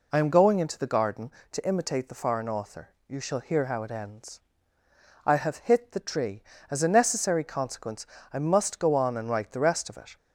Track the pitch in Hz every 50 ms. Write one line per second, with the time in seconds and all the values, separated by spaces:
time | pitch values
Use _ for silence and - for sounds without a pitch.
0 | _ _ - 151 151 151 147 175 190 208 208 190 165 151 - - 143 120 123 113
1 | 110 107 98 - 110 - _ - - _ - - - 185 196 180 160 - 151 131
2 | 127 _ 123 - - 127 117 113 113 113 110 104 101 - - 82 78 _ _ _
3 | _ _ 127 139 - - 147 123 - - 165 156 135 127 127 113 107 110 117 110
4 | 104 101 104 110 - - - - _ _ _ _ _ _ _ _ _ _ _ _
5 | _ - _ _ _ - 147 147 - 160 147 - - - 240 240 - _ - 190
6 | - - - 160 127 104 98 - _ - - - - _ 147 139 160 165 190 233
7 | 240 - - 220 - 196 175 165 147 - - 147 131 123 - - - 113 110 -
8 | - _ - - - - - 135 147 160 180 208 208 - - _ - 160 147 135
9 | 131 127 120 113 110 117 117 110 107 _ - 127 139 165 165 - - - 101 -
10 | - - - _ _ _